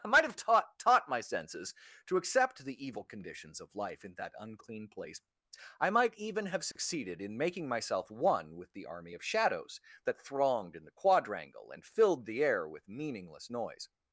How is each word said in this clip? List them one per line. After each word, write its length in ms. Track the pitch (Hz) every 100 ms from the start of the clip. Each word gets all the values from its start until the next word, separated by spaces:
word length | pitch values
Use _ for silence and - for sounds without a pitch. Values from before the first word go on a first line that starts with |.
I 40 | 208
might 160 | 277
have 120 | 311
taught 440 | - - 220 - _
taught 280 | 226 247 -
my 140 | 123
senses 540 | - 95 80 82 90 - - - -
to 100 | 185
accept 480 | 180 262 254 -
the 200 | 135 123
evil 180 | 135 104
conditions 580 | 98 110 87 78 80 -
of 140 | 82
life 280 | 104 101 -
in 120 | 98
that 180 | 90 92 -
unclean 500 | 113 110 - 110 107
place; 340 | - 80 - _ _ _ - - -
I 120 | 170
might 240 | 220 247
even 320 | - 214 202 196
have 180 | 175
succeeded 560 | - - - 165 95 85
in 160 | 101 110
making 300 | 170 180 143
myself 420 | 117 - 98 85
one 460 | 107 175 117 78
with 180 | 82 90
the 140 | 101 64
army 280 | 87 85
of 120 | 87
shadows 560 | - 220 220 87 - - _ -
that 160 | - -
thronged 560 | - 139 139 120 90 78
in 80 |
the 80 | 76
quadrangle 800 | _ 196 185 113 95 73 58 55
and 120 | 76
filled 420 | - - 214 147 107
the 180 | 113
air 240 | 147 104 80
with 180 | 78 -
meaningless 640 | 117 151 113 87 73 -
noise. 380 | 120 98 - - _ _